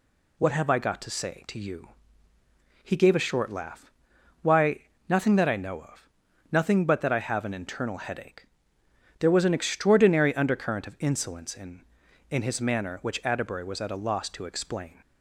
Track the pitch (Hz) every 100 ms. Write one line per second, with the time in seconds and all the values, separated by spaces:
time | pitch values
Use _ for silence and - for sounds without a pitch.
0 | _ _ _ _ 156 151 143 127 110 101
1 | - - 98 - - 117 98 85 - -
2 | _ _ _ _ _ _ _ _ - 180
3 | 190 175 - 131 113 95 82 - _ _
4 | _ _ _ _ 160 160 151 147 _ _
5 | - 185 214 202 160 107 95 87 - -
6 | _ _ _ _ _ 156 160 202 165 147
7 | 135 117 - 110 101 95 87 - 120 92
8 | - 92 - - _ _ _ _ _ _
9 | _ _ 160 180 180 165 - - 196 214
10 | 208 160 147 139 139 127 - 107 98 -
11 | 147 139 - 85 82 - 95 90 _ _
12 | _ _ _ 139 120 123 120 117 95 90
13 | 117 - 127 120 113 92 90 95 104 98
14 | 110 104 - - 87 - - 107 85 -
15 | _ _